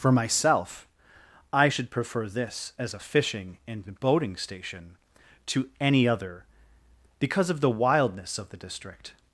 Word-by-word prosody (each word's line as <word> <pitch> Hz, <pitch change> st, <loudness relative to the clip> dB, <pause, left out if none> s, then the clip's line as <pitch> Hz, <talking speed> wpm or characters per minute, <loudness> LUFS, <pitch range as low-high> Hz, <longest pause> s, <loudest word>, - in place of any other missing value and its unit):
For 130 Hz, -, +4 dB
myself, 115 Hz, -3 st, +3 dB, 0.7 s
I 145 Hz, +1 st, +7 dB
should 130 Hz, -3 st, -2 dB
prefer 120 Hz, -2 st, -4 dB
this 115 Hz, +2 st, -6 dB
as 120 Hz, -3 st, -5 dB
a 105 Hz, -, -13 dB
fishing 95 Hz, -, -1 dB
and 100 Hz, -3 st, -12 dB
boating 130 Hz, -, +1 dB
station, 90 Hz, -2 st, -10 dB, 0.5 s
to 130 Hz, -1 st, -1 dB
any 140 Hz, -3 st, +4 dB
other, 95 Hz, -5 st, -3 dB, 0.7 s
because 185 Hz, +7 st, +1 dB
of 165 Hz, -5 st, -2 dB
the 140 Hz, -3 st, +4 dB
wildness 120 Hz, -, +1 dB
of -, -, -11 dB
the -, -, -17 dB
district. -, -, -13 dB
120 Hz, 140 wpm, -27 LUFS, 95-135 Hz, 0.7 s, I